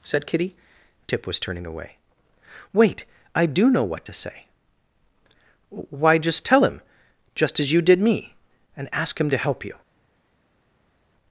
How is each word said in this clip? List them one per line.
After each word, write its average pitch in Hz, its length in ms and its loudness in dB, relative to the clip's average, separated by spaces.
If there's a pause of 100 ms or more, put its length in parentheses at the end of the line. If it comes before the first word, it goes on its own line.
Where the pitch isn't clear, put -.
said 143 220 -4
Kitty, 170 300 -4 (520)
Tip - 200 -4
was 90 120 -4
turning 87 260 -8
away; 80 300 -12 (760)
"wait! 202 320 4 (300)
I 170 120 2
do 170 240 2
know 165 140 2
what 85 220 -6
to - 80 -14
say." - 340 -8 (1200)
"Why, 160 500 0
just 156 260 -2
tell 262 200 4
Him, 82 180 -2 (540)
just - 240 0
as 139 120 0
you 170 100 4
did 180 200 6
me, 202 340 0 (420)
and 139 140 -10
ask - 280 -4
Him 151 100 0
to 135 80 0
help 135 280 -4
you. 98 100 -12 (1600)